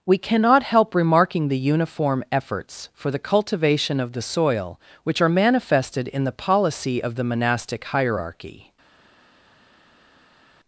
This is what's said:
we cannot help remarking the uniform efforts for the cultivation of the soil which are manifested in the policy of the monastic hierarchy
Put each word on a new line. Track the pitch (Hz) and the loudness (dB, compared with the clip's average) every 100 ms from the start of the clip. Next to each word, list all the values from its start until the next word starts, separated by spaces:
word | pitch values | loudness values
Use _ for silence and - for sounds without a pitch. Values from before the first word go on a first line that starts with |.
we | - 190 | 2 0
cannot | - 226 226 269 | 2 2 4 4
help | - 226 220 | 4 2 4
remarking | 180 165 160 180 175 147 | 2 4 4 4 0 0
the | 131 | 0
uniform | 135 156 165 - 143 131 - | 2 0 0 -2 -2 -2 -2
efforts | 135 - 98 - - - | -4 -2 -8 -8 -18 -18
for | _ 143 | _ -6
the | 135 | -6
cultivation | - 208 208 185 156 147 - 139 | 0 0 0 0 2 0 0 -2
of | 123 | -4
the | 123 | -8
soil | - - 156 113 90 85 _ - | -6 -2 0 0 -4 -12 _ -10
which | - 156 | -6 0
are | 165 | 2
manifested | 175 220 247 - 143 127 139 127 | 4 2 2 2 0 0 -6 -6
in | 139 | -4
the | 131 | -4
policy | - - 196 180 - 139 123 | -4 0 2 0 -2 -4 -4
of | 120 | -4
the | 120 | -4
monastic | 120 117 120 120 - 117 | -4 0 0 -2 -4 -10
hierarchy | - 139 131 101 85 - - - - _ _ _ _ _ _ _ _ _ _ _ _ _ _ _ _ _ _ _ | -4 -2 0 -2 -6 -12 -18 -18 -20 _ _ _ _ _ _ _ _ _ _ _ _ _ _ _ _ _ _ _